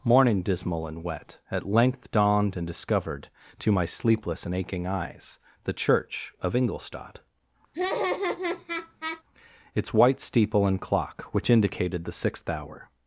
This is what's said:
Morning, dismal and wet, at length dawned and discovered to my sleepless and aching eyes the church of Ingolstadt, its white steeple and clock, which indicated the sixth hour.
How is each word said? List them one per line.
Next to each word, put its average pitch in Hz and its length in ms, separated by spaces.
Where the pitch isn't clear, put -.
Morning, 120 380
dismal 87 460
and 80 160
wet, 80 340
at 95 180
length 120 400
dawned 104 480
and 87 80
discovered 85 640
to 110 120
my 92 140
sleepless 110 600
and 90 80
aching 90 320
eyes - 500
the - 80
church - 680
of 92 140
Ingolstadt, - 640
its - 200
white 120 260
steeple 104 480
and 95 140
clock, - 500
which - 180
indicated 90 540
the 87 80
sixth - 380
hour. 76 400